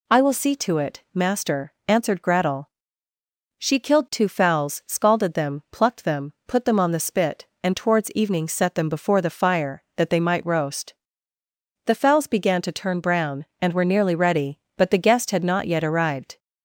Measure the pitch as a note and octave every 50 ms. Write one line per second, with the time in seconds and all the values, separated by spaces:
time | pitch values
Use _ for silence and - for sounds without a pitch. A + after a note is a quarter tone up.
0 | _ _ A3+ B3+ C4+ C#4 B3+ - - C#4+ C#4+ - - - E3 D3+ C#3+ - - -
1 | _ _ _ F3+ F3+ F#3 G3+ G3+ - - D3+ C#3 C3+ D3 _ _ _ - G#3 A#3
2 | A3+ - G3 F3 - F#3 F3 F3+ F3 D3+ C#3 C3+ C#3 _ _ _ _ _ _ _
3 | _ _ _ _ _ _ _ _ _ _ _ _ - - C4+ C4+ - - C#4+ D4+
4 | - _ - - A3 F#3 - - F#3+ F3 E3 D3+ C#3+ C#3+ - - _ - - -
5 | - G#3+ A3 A3 A3 F3 - E3+ D3+ C#3+ C#3+ D3 _ _ - - A3+ B3 - -
6 | _ F3 D3+ C#3+ C#3 D3 _ _ _ - - B3 B3 B3+ A3+ G3+ F3+ E3+ E3 D#3+
7 | - - _ G3 F3 D3 - - - _ _ _ - F#3 F#3 - - A3+ A3 A3
8 | G#3 - - G#3 A3 G3+ F#3+ E3 D#3 D#3+ - - G3+ F3+ _ - D#3+ D#3 D#3 D3+
9 | - - G3+ G3 F3 E3 - - G3 F3+ F#3 E3+ D3 C#3 C3+ - _ _ _ -
10 | E3+ - F3 E3 E3+ E3+ F3 F3 - F3 E3+ D#3+ D3 C#3 C#3+ - - - _ _
11 | _ _ _ _ _ _ _ _ _ _ _ _ _ _ _ _ _ - A3+ -
12 | - C#4 D4 D#4 C#4+ - - G3+ - G3+ F#3 F3+ - F3+ D#3+ - - G3 F3+ F3
13 | D#3+ F3 F3 F3 D#3+ D3 C#3 C#3 D3+ _ _ _ F3+ F3+ E3+ F3+ F3+ F3+ F#3+ G#3
14 | G#3 F#3 E3+ D#3+ F3+ F3 F3 D3+ C#3 C#3 D3 _ _ _ _ - F#3 - - F#3
15 | F3 G#3+ A#3 B3 - - - F3 F3 F3+ F3+ G3 - - E3+ D#3+ D#3+ D#3 D#3+ E3
16 | E3 D#3+ C#3+ C3+ C3+ - - _ _ _ _ _